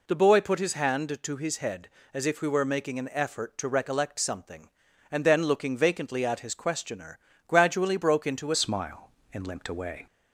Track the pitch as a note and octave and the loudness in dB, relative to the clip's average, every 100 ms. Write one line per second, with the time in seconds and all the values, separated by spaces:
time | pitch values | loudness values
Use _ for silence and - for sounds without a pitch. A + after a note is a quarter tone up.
0 | - E3 F#3+ G#3 G3 F#3 F#3 C#3+ C#3+ C3+ | -4 4 8 8 4 -2 -2 0 0 0
1 | D3+ C#3+ - C#3 D#3 - B2 F#2 F#2 _ | -4 -8 -6 -6 -6 -4 -6 -6 -14 _
2 | _ C#3 C#3 D3+ D#3 C#3+ C3+ C#3 C#3 C3 | _ -4 -2 -2 0 2 2 -2 -4 -8
3 | B2+ C#3 C#3+ - A#2 - C3+ C3+ B2+ C3+ | -6 -4 -4 -4 -8 -6 -2 -2 0 -2
4 | D3 - - G2+ - D#2+ D#2+ _ _ _ | -2 -4 -4 -4 -10 -20 -20 _ _ _
5 | _ D3 D3+ D#3 D#3+ C#3 C#3+ B2 D#3+ E3+ | _ 0 4 4 4 0 0 2 2 2
6 | C#3+ B2+ B2 A#2 A#2 - E3+ D#3+ - G2+ | -6 -2 -2 -2 -6 -6 -4 -6 -8 -12
7 | D#3+ - _ _ _ E3+ F3 F#3 F#3+ F#3+ | -12 -20 _ _ _ 4 4 2 -2 2
8 | E3 D3+ D3 C3+ D3+ D#3+ - G2+ E2 - | 2 2 0 -4 -2 -2 0 -2 -4 -12
9 | - _ _ G#2 F#2 F2 - F2 F2+ D2+ | -20 _ _ -10 -8 -10 -10 -8 -8 -10
10 | - _ _ | -16 _ _